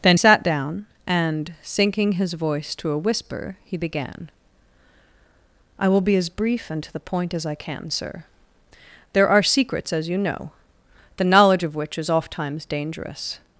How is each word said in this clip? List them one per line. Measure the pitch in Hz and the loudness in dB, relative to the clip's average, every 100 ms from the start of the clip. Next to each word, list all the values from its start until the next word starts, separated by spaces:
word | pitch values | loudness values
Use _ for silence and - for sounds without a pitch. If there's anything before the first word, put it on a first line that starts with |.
Then | 185 | 4
sat | 175 220 - | 6 6 4
down | 175 151 139 180 208 _ - | 2 -2 -2 -8 -12 _ -2
and | 180 165 151 160 165 | 0 0 -2 -6 -12
sinking | - - 202 196 208 | -8 0 0 2 0
his | 180 185 | 2 -2
voice | 165 160 147 151 - | -2 -2 -2 -6 -6
to | 160 | -2
a | 147 | 0
whisper | 190 233 - - - 185 | 0 -2 -6 -10 -10 -12
he | _ 175 | _ -6
began: | 165 151 131 - 156 _ _ _ _ _ _ _ _ _ _ _ _ _ _ - | -4 -6 -8 -12 -16 _ _ _ _ _ _ _ _ _ _ _ _ _ _ -2
"I | 190 | 2
will | 196 | 2
be | 190 190 | 4 2
as | 170 | 0
brief | - 226 240 - | -2 -2 -2 -4
and | 156 | -8
to | 151 | -8
the | 156 | -12
point | - 180 175 | -6 -4 -4
as | 170 156 | -4 -6
I | |
can, | 151 - 143 160 | -8 -10 -10 -8
sir. | - - - - _ _ _ _ - - - _ | -8 -8 -12 -18 _ _ _ _ -20 -20 -20 _
There | 196 - | 2 6
are | 208 | 4
secrets | - - - - - | 4 2 0 -4 -4
as | 160 160 | -4 -2
you | 185 | -2
know | 196 - - _ _ _ _ - _ - | -2 -4 -10 _ _ _ _ -20 _ -2
the | |
knowledge | 185 190 202 185 | 6 8 8 6
of | 170 151 | 0 -4
which | 151 - | -6 -6
is | 156 | 0
oft | 165 - | 0 0
times | - 147 151 - | -8 -6 -6 -6
dangerous. | 147 151 160 - 143 - - _ | -6 -4 -8 -10 -10 -12 -12 _